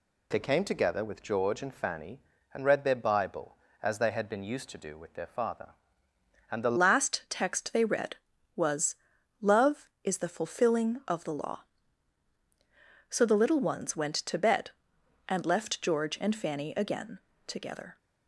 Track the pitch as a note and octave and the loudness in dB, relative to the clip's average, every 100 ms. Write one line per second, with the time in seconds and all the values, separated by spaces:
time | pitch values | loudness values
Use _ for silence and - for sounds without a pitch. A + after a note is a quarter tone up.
0 | _ _ _ G#2+ - D3 G3+ - G2 F#2 | _ _ _ -4 2 0 0 0 0 0
1 | A2 F#2+ - G2+ F#2+ G#2 C#3 - G2 D#2+ | -6 -8 -2 0 2 -2 -8 -6 -6 -6
2 | D#2 C3 _ _ _ C#3 C3+ C#3 C3+ B2 | -10 -16 _ _ _ -2 4 4 4 0
3 | A2+ G#2 F#2 E2 - _ _ _ G#2 A2 | 2 2 0 -6 -14 _ _ _ -4 2
4 | A2+ G#2+ G#2 G2+ G2 C3 - E2+ D2+ D2+ | 0 0 -4 -6 -6 -6 -8 -12 -12 -14
5 | E2 - E2+ - A2 E2+ - _ _ _ | -14 -12 -8 -4 -4 -6 -14 _ _ _
6 | _ _ _ _ _ A2+ A#2+ A#2+ F3+ B3 | _ _ _ _ _ -2 2 4 6 6
7 | - - _ - F#3+ - - A#3 A3 - | 2 -4 _ -4 -2 -2 -2 0 2 0
8 | - - _ _ _ - D#3 D3 - - | -4 -12 _ _ _ -2 0 0 -2 -4
9 | _ _ _ _ G3+ G#3+ C#4 D4 - _ | _ _ _ _ 4 6 6 2 -12 _
10 | - - E3+ - D#3+ - A#3+ A#3 A3+ A#3+ | -6 -4 -6 -4 -6 2 4 4 0 -4
11 | - E3+ - D3+ - - _ _ _ _ | -4 -4 -4 -6 -6 -8 _ _ _ _
12 | _ _ _ _ _ _ _ _ - - | _ _ _ _ _ _ _ _ -20 -20
13 | _ - A3+ G#3 A#3+ D#4+ F#3 C#3 - E3 | _ 0 4 4 4 2 2 -2 -6 -4
14 | D3 - - E3+ G#3+ G#3 - _ _ _ | -4 -4 -4 0 2 2 -2 _ _ _
15 | _ _ - F#3 D#3+ F3+ - - - D3+ | _ _ -4 -2 0 0 0 -4 0 0
16 | D#3 - G3+ G#3+ D#3+ C#3+ D3+ - G#3 - | -2 -2 -2 -2 -4 -4 -4 -4 -4 -4
17 | - - _ _ - - - - F#3 - | -6 -16 _ _ -12 -10 -10 -10 -14 -18
18 | _ _ | _ _